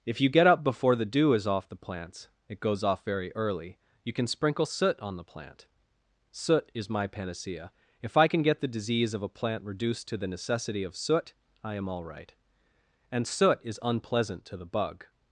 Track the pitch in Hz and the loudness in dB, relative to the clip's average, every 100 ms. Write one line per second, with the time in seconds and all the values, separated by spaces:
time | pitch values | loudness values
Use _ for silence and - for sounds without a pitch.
0 | - 117 135 156 180 170 143 120 127 120 | -6 2 4 8 8 6 2 2 2 4
1 | 107 139 151 113 101 98 - 95 - 87 | 2 2 4 4 2 -2 -2 -16 -10 -10
2 | 85 - - _ _ 104 110 101 101 95 | -10 -16 -20 _ _ -4 -2 0 0 0
3 | - 98 90 - 107 90 85 - _ _ | -2 -4 -4 -4 -4 -4 -8 -18 _ _
4 | 120 117 123 - 151 147 156 - 190 - | -8 -4 -4 0 -2 0 -2 0 -2 -2
5 | 101 90 82 78 - - _ _ _ _ | -8 -10 -14 -16 -18 -20 _ _ _ _
6 | _ _ _ - - 156 - 117 98 107 | _ _ _ -10 2 2 2 -10 -4 -2
7 | 101 - 92 85 - 82 85 _ _ _ | -2 -6 -8 -8 -8 -10 -12 _ _ _
8 | 113 156 160 170 151 147 139 113 104 117 | 0 4 4 4 2 2 -2 -4 0 0
9 | 117 104 101 - 117 110 101 95 117 117 | 2 -2 -6 -4 -4 -4 -8 -2 -2 -2
10 | - 107 95 90 - 117 - 104 92 - | -6 -6 -4 -6 -4 -4 -2 -4 -6 -8
11 | - 160 - _ _ _ 110 104 95 90 | 0 0 0 _ _ _ -8 -6 -6 -6
12 | 82 76 - _ _ _ _ _ _ _ | -8 -14 -18 _ _ _ _ _ _ _
13 | _ 123 117 - 196 143 120 107 120 117 | _ -4 -4 2 4 4 -2 -4 -2 -2
14 | - 120 110 90 - 92 87 92 87 87 | 0 0 0 -4 -10 -14 -6 -2 -2 -6
15 | - _ _ | -20 _ _